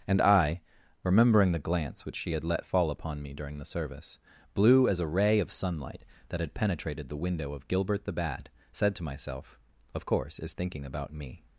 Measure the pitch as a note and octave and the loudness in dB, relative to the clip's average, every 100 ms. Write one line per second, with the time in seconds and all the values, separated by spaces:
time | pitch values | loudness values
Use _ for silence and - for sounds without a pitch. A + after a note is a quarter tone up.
0 | - F#2+ E2+ G2+ D2+ E2+ _ _ _ _ | 2 2 6 6 4 -2 _ _ _ _
1 | F#2 G2 A#2+ A2 F#2+ E2 D#2+ F2 D2 - | 2 6 6 6 6 2 0 0 0 -6
2 | - - E2+ D#2+ E2 E2 - F#2 E2 C#2+ | -10 -8 -4 -2 0 -2 0 2 2 0
3 | D#2+ D2 C#2+ C#2 C#2+ D2 C#2 F2 D2+ C2 | -4 -6 -8 -8 -8 -8 -6 -4 -6 -8
4 | - - _ - _ - G#2+ C3 B2 F2 | -14 -18 _ -20 _ 4 6 6 6 2
5 | E2 F2 G#2 A2 F2 - F#2 E2 B1+ - | 0 2 4 2 0 -2 -4 -4 -6 -10
6 | - - _ E2 D#2+ - G#2 E2+ D#2+ D2+ | -18 -20 _ -4 -4 -2 -2 0 -4 -8
7 | C2+ D2 F2+ E2+ C#2+ C#2+ - F#2 G2 G#2 | -8 -4 -2 -2 -4 -8 -2 -2 0 -2
8 | - E2+ E2 C2 - _ _ - G#2 G2+ | -4 -4 -4 -6 -12 _ _ -2 -2 0
9 | D#2 C#2 - C2+ - - _ _ _ - | -6 -6 -8 -8 -12 -20 _ _ _ -8
10 | - G2+ C#2 - E2+ - F2+ C#2+ C#2 D2 | -2 -2 -2 -8 -8 -6 -6 -6 -8 -8
11 | C#2+ D2+ C#2 - _ | -8 -8 -10 -12 _